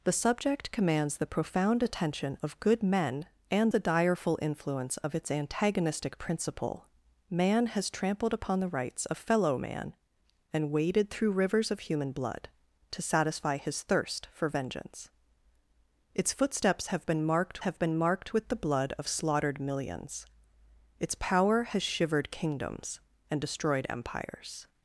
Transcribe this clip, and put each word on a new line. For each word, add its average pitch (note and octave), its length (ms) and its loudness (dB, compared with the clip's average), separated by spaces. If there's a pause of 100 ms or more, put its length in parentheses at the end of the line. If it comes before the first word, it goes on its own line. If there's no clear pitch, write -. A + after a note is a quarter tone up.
The F3+ 80 4
subject B3 600 0
commands D#3 460 2
the - 100 -2
profound G3+ 560 2
attention D3 580 -2
of - 180 -6
good A3+ 220 4
men F3 460 2 (240)
and G#3+ 200 4
the G#3+ 140 4
direful E3+ 600 4
influence C#3 560 -2
of D3 160 -4
its D#3+ 160 -4
antagonistic D3+ 880 0
principle - 720 -6 (420)
man G3 380 2
has - 240 -4
trampled G#3 420 -2
upon F#3+ 260 -2
the F#3 80 0
rights C3 380 -4
of - 120 -2
fellow F#3 400 2
man, - 360 -6 (600)
and D3+ 180 0
waded F3+ 380 2
through A3 220 0
rivers F#3+ 400 2
of G3+ 80 -4
human C#3+ 320 -2
blood, C3 360 -4 (440)
to - 100 -8
satisfy D3+ 560 0
his - 240 -6
thirst - 500 0
for - 160 -2
vengeance. - 640 -6 (1040)
Its - 180 0
footsteps - 560 0
have E3+ 180 -2
been D#3 200 2
marked E3 380 0
have - 180 -4
been E3 200 0
marked E3+ 360 0
with A3 160 0
the A#3 60 2
blood C#3 420 0
of C#3 100 -6
slaughtered D3 540 0
millions. C3+ 640 -6 (720)
Its - 200 -2
power G3+ 440 4
has G3+ 180 -2
shivered D#3 480 0
kingdoms B2+ 680 -6 (300)
and D3 120 -2
destroyed C#3+ 460 -2
empires. - 800 -8 (180)